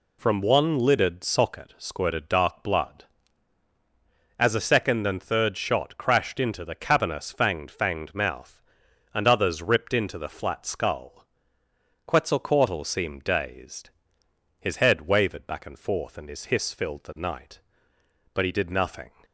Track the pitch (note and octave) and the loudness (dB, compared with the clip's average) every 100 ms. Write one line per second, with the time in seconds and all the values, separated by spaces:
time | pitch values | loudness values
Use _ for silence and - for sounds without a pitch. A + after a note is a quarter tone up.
0 | _ _ A#2 G#2 G2+ C3+ D#3+ D3 B2 C3+ | _ _ 0 0 4 4 4 2 2 4
1 | F#2 F2 - - A#2 - - - - - | 2 0 -2 0 0 -2 -18 -16 -12 -4
2 | F2+ D#2+ D2+ F#2 F2+ - - F#2 C#2 - | -2 -2 0 2 2 -2 0 0 0 -10
3 | - _ _ _ _ _ _ _ _ _ | -20 _ _ _ _ _ _ _ _ _
4 | _ _ _ - A#2+ G#2+ - C#3+ - A#2 | _ _ _ 0 2 2 2 2 4 0
5 | G2+ F#2+ - A2+ A2 F#2+ - A2 - - | 0 -2 0 0 0 -2 -2 -2 -2 -6
6 | - A#2 - - B2 G2 E2 D#2 - D3 | 2 2 2 -4 -4 -4 -10 -10 0 0
7 | F2+ D2 - - A2+ E2 D2 - G2+ D#2+ | 2 -4 -10 -2 -2 -2 -10 -4 -2 -2
8 | D#2 G2+ G2+ B1+ - _ _ _ _ _ | -8 -4 -4 -4 -14 _ _ _ _ _
9 | _ G#2+ G#2 A#2 G2 D#2 E2+ A#2 - B2 | _ 0 4 4 2 0 0 0 0 -2
10 | G2+ F2+ D2 - G2+ E2 - - - C#2+ | -2 -6 -10 -4 -4 -4 -8 -4 -2 -2
11 | B1+ _ _ _ _ _ _ _ _ _ | -10 _ _ _ _ _ _ _ _ _
12 | - D#3+ - C#3 - D3 B2 E2 D2 - | 0 2 2 -2 2 2 4 0 -4 -4
13 | E2 C#2+ - E2+ C2 B1+ B1+ - - _ | -4 -6 -2 -2 -2 -12 -18 -18 -20 _
14 | _ _ _ _ _ _ F#2+ - B2 F2+ | _ _ _ _ _ _ -6 2 4 4
15 | D2+ G#2 G2 - - D2+ - C#2 - F#2+ | 2 2 2 -2 -10 -10 -10 -10 -4 -4
16 | C#2 - D2 D2 - A#2 - - F2 D2+ | -4 -12 -14 -14 -4 -2 -2 -6 -6 -6
17 | - D#2+ F2 C#2 - - _ _ _ _ | -12 -6 -6 -6 -14 -20 _ _ _ _
18 | _ _ _ - F#2 G2+ F2 F#2+ F2+ - | _ _ _ -2 0 0 0 0 0 -4
19 | B1 _ _ | -18 _ _